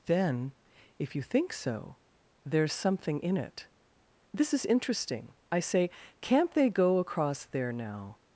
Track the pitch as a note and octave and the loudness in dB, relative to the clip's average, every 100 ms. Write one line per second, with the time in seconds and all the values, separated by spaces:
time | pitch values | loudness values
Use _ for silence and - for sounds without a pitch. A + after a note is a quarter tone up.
0 | - F3 F#3 B2 C3 - _ - - _ | 2 2 2 0 -4 -10 _ -20 -20 _
1 | C#3+ D3 C3 B3+ F4+ - C3+ A2 E2+ - | -6 -6 0 0 0 -4 -6 -6 -10 -18
2 | _ _ _ _ C#3 D#3 D#3 - F#3+ F#3+ | _ _ _ _ -2 0 0 0 0 0
3 | - D3 F3 F#3 A#2+ - - _ _ _ | -2 -2 -2 -2 -4 -12 -20 _ _ _
4 | _ _ _ - D4+ C#4 - B3 - A3+ | _ _ _ -2 0 0 2 2 2 -4
5 | - A2+ A2+ _ _ F3 - F#3 F3+ - | -4 -8 -10 _ _ -2 2 2 0 -4
6 | - _ - C4 E4+ D4+ C4 G3 F3+ F#3 | -20 _ 2 4 4 4 4 6 4 4
7 | F3+ - D3 C#3+ - C3+ B2 A#2+ A2 G#2 | 0 0 -2 -2 -6 -4 -2 -4 -6 -8
8 | G2+ G#2+ _ | -10 -14 _